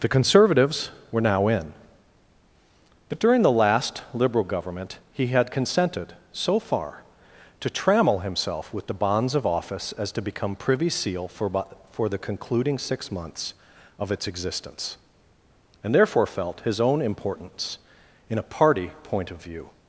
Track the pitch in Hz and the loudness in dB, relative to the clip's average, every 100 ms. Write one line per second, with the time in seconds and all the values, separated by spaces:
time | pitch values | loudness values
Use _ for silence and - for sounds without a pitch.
0 | - 135 127 196 214 139 143 156 - - | 2 2 6 6 8 6 4 0 -10 -14
1 | - 113 113 98 101 107 78 - - _ | -4 0 2 4 4 2 -2 -16 -20 _
2 | _ _ _ _ _ _ _ _ _ _ | _ _ _ _ _ _ _ _ _ _
3 | _ - 220 247 170 117 104 113 - - | _ 0 4 6 4 6 4 4 0 -10
4 | - 117 127 113 92 95 90 90 95 - | -10 0 2 2 0 -4 -4 -10 -10 -14
5 | _ - 123 127 120 - 123 - 175 - | _ -4 2 2 2 -2 0 0 0 -2
6 | 85 - _ - - 208 - 117 73 - | -10 -14 _ -6 -2 -2 0 -4 -4 -12
7 | - _ - - - _ 123 - - 214 | -20 _ -20 -20 -20 _ -6 0 2 4
8 | 165 98 92 90 - 80 - 104 - 98 | 4 2 -2 -4 -4 -6 -8 -10 -8 -2
9 | 101 104 127 143 110 85 - 98 - - | 2 2 2 0 0 -2 -4 -10 -8 -6
10 | 101 - 95 - 101 95 - 131 165 - | -6 -4 -6 -6 -6 -4 -2 0 0 -2
11 | 107 90 90 - 101 95 - - - - | -4 -6 -8 -6 -2 -2 -6 -14 -14 -4
12 | 107 98 - 101 - 120 135 135 - 131 | -2 -2 -6 -8 -2 -2 0 -4 -4 -6
13 | - 92 82 - - - _ - - - | -6 -8 -8 -10 -12 -12 _ -20 -20 -10
14 | 95 101 - 87 90 - - - - - | -4 -4 -4 -6 -8 -8 -12 -12 -12 -12
15 | _ _ _ _ _ _ _ _ 104 143 | _ _ _ _ _ _ _ _ 0 4
16 | 214 120 101 - 90 - 120 104 120 147 | 4 4 0 -2 -6 -4 -4 2 2 2
17 | 120 98 101 - 90 - - - _ - | -2 -4 -6 -6 -12 -10 -10 -10 _ -20
18 | _ _ _ 110 - - 156 113 87 - | _ _ _ -6 -6 2 4 4 -2 -10
19 | - 104 87 85 90 82 58 _ | -6 -6 -4 -10 -12 -14 -14 _